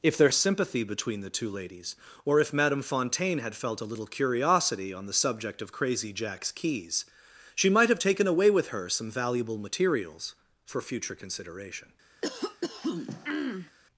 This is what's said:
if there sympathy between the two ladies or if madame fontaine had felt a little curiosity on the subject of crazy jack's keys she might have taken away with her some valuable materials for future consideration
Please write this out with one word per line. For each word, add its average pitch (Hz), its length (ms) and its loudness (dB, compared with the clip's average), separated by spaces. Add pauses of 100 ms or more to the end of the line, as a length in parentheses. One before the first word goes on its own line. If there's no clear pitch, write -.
if 160 140 4
there 143 140 10
sympathy 190 520 2
between 104 360 -4
the 95 100 -8
two 110 200 -4
ladies 92 460 -10 (280)
or 147 160 6
if 147 140 2
madame 143 280 2
fontaine 139 580 0
had 113 160 -6
felt 113 260 -4
a 113 40 -4
little 110 200 -6
curiosity 123 880 2
on 95 120 -10
the 98 80 -8
subject 110 480 -2
of 101 120 -10
crazy 117 400 -2
jack's 101 380 -4
keys 131 520 -4 (500)
she - 140 2
might 220 220 6
have 233 100 4
taken 196 300 2
away 185 220 6
with 190 180 4
her 92 200 -6
some 110 220 -4
valuable 120 480 -2
materials 104 800 -2 (300)
for - 140 -4
future - 360 -6
consideration 92 760 -12 (2000)